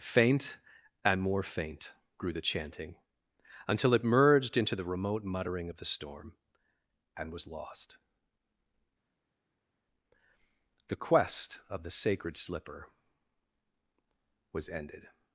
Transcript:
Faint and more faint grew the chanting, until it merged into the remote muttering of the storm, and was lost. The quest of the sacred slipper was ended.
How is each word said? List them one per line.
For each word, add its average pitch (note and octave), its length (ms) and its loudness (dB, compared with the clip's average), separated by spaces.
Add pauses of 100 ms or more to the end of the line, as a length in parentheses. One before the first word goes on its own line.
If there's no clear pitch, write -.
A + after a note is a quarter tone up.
Faint B2 560 4 (480)
and F#2+ 160 4
more F#2+ 220 0
faint D#2 480 -8 (260)
grew F2+ 160 -4
the E2 80 -4
chanting, D#2+ 540 -6 (720)
until B2 260 4
it A#2 100 4
merged C3 540 6
into A2 180 2
the F#2+ 80 -4
remote G2 400 -2
muttering F2+ 460 -4
of E2+ 80 -8
the - 100 -12
storm, - 520 -6 (800)
and D#2+ 160 -8
was F2 120 -8
lost. - 520 -12 (3000)
The G#2 80 -4
quest - 720 2
of F#2 160 -8
the F2 60 -6
sacred F#2+ 460 -2
slipper - 520 -6 (1600)
was D#2+ 160 -6
ended. D#2+ 380 -10 (280)